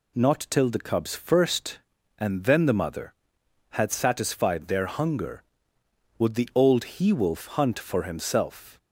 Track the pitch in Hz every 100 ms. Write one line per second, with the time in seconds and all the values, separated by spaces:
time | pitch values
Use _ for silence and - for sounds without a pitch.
0 | _ 120 127 151 - 143 131 113 - 92
1 | 80 - - 170 170 - - - _ _
2 | _ _ 104 95 101 156 160 107 78 -
3 | - _ _ _ _ _ _ - 107 -
4 | 127 123 110 - 101 85 76 95 95 -
5 | 160 139 76 - _ _ _ _ _ _
6 | _ _ 113 113 120 127 135 123 - -
7 | 196 175 92 80 - - 139 107 - 92
8 | 87 82 - 117 82 - - - _